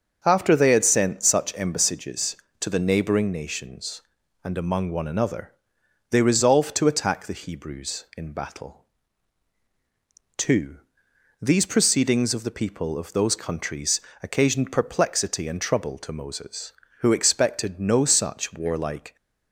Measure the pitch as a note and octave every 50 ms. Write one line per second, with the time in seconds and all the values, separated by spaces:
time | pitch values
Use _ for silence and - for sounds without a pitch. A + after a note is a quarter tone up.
0 | _ _ _ _ _ E3+ F3+ F#3+ - - E3 C#3 C#3+ C3+ B2 A2+ - - - A2+
1 | G2 F#2 - - - - - G2+ - - - G2+ F#2+ F2+ E2 E2+ - - F2+ -
2 | - C2+ B1 - - - - _ _ _ _ _ - G2+ F#2+ F2+ F2+ F#2+ F#2+ G2+
3 | G2 G2+ G2+ G#2 G#2 G2+ F2+ D#2+ D2+ D2 - - - C2 B1+ C2 - - - -
4 | _ _ _ _ _ _ _ _ _ F#2 F2+ F2+ E2+ F2 F#2 F#2+ F#2+ F2 E2+ F2
5 | D#2+ D2+ D#2+ G#2 A#2+ G#2+ - - - - _ _ _ _ _ _ _ _ _ _
6 | _ _ - A#2+ A#2 A#2+ A#2 A2+ A#2+ B2 C3+ D3 D3 - - - D#3 D3 D3 -
7 | - G2+ F2+ - - - F2+ - - - E2 D2 - D#2+ C#2+ C2+ C2+ - - -
8 | - _ - - E2 D#2 D2 - C#2 - - - - - - _ _ _ _ _
9 | _ _ _ _ _ _ _ _ _ _ _ _ _ _ _ _ _ _ _ _
10 | _ _ _ _ _ _ _ - - - C3+ G2+ D2 C#2 D2 - _ _ _ _
11 | _ _ _ _ _ _ _ _ A#2 A#2+ E3+ F#3+ - - - - - - - C3+
12 | C3 B2 B2 A#2+ A#2+ A2+ A2+ A2+ A2+ A#2 - - A2+ G2 - - E2+ D#2+ D#2+ C#2+
13 | F2 - - G2 G#2 A2+ - - - - F2 D#2+ - - D#2 D2 D2 - - -
14 | - - - _ - - - - C#3 C3+ - C3+ C3 - - C#3 B2 - - -
15 | E3+ - - - - F#2+ - - E2 D#2 E2 F2+ - - - A2 - D2+ C2+ C2+
16 | - - D#2+ D#2 C#2 C#2 C2+ - - - - - - - _ _ _ _ _ _
17 | - A#2 A2+ - - - - - B2+ A#2 - - - G2+ F2 F#2 G2 G2 A2+ B2+
18 | C#3+ D3 - - G2+ E2+ - - - - - - E2 E2+ E2 D#2+ D#2+ D2+ D2+ D2
19 | _ - _ _ _ _ _ _ _ _